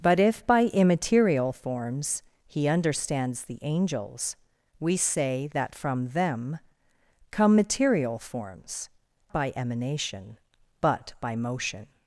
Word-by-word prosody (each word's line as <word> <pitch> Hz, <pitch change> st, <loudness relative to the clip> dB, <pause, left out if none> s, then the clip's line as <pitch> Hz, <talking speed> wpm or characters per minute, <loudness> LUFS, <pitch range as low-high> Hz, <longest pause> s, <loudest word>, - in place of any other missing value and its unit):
But 175 Hz, +1 st, +5 dB
if 215 Hz, +3 st, +4 dB
by 240 Hz, -1 st, +7 dB
immaterial 180 Hz, -, +5 dB
forms 125 Hz, +3 st, -4 dB, 0.2 s
he 145 Hz, -1 st, -1 dB
understands 145 Hz, -6 st, 0 dB
the 120 Hz, -1 st, -12 dB
angels, 155 Hz, -, -2 dB, 0.4 s
we 170 Hz, +4 st, +1 dB
say 140 Hz, -6 st, +1 dB
that 140 Hz, -3 st, -3 dB
from 130 Hz, -3 st, -3 dB
them 145 Hz, -2 st, -2 dB, 0.7 s
come 215 Hz, 0 st, +6 dB
material 210 Hz, -, +3 dB
forms, 105 Hz, -7 st, -9 dB, 0.4 s
by -, -, -1 dB
emanation, 120 Hz, -4 st, -5 dB, 0.4 s
but -, -, 0 dB
by 120 Hz, -2 st, -4 dB
motion. 115 Hz, -4 st, -4 dB
140 Hz, 110 wpm, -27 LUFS, 120-180 Hz, 0.7 s, by